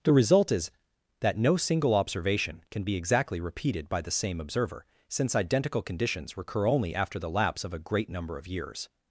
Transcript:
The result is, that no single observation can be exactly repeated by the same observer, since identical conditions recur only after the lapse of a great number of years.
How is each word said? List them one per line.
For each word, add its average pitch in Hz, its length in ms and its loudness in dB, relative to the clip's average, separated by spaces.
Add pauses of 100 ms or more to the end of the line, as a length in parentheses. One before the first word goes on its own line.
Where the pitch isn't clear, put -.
The 151 100 6
result 143 380 6
is, 90 200 -2 (480)
that 95 180 2
no 131 200 4
single 156 360 2
observation 98 760 0
can 104 120 -4
be 98 120 0
exactly 95 440 0
repeated 85 480 -4
by 90 140 -2
the 82 80 -10
same 90 320 -2
observer, 87 440 -4 (220)
since - 280 -2
identical 127 460 0
conditions 90 560 -4
recur 101 280 -2
only 113 300 2
after 98 240 -4
the 85 100 -6
lapse 92 340 0
of 87 100 -6
a 82 60 -6
great 101 300 -2
number 85 280 -6
of 73 100 -12
years. 87 420 -8 (200)